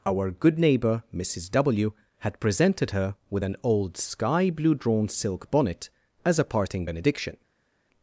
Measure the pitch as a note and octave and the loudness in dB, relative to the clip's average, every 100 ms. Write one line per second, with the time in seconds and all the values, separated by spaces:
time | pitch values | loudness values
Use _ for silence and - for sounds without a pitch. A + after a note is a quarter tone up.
0 | G3+ C3+ F#2+ F#2 D#3+ D#3+ E3 B2+ A2+ A2+ | -2 -2 -2 2 2 4 2 4 2 -2
1 | - - - - F2 A#2+ C#3+ G#2 G#2+ - | -4 -8 -6 -6 -2 0 2 2 0 -4
2 | _ _ G#2+ - A2 G2 F3+ F#3+ - G2 | _ _ -8 -2 -2 2 2 2 -2 -2
3 | F#2+ G2 _ G2+ F#2+ G2 B2 G#2 F#2+ - | -4 -6 _ -4 -4 -4 0 0 0 -6
4 | - - A2 E3 F#3 D#3 D#3 D3 A#2 A2 | -8 -2 0 2 0 0 0 2 2 0
5 | G#2 - G#2+ F2+ - C#3+ A#2 E2+ - _ | 0 -2 -4 -6 0 2 2 -4 -12 _
6 | _ _ E3+ D#3+ - A2 F#2+ F#2+ E2+ E2 | _ _ 0 0 0 0 -2 -4 -4 0
7 | G#2+ - - - _ _ _ _ _ _ | -2 -2 -8 -10 _ _ _ _ _ _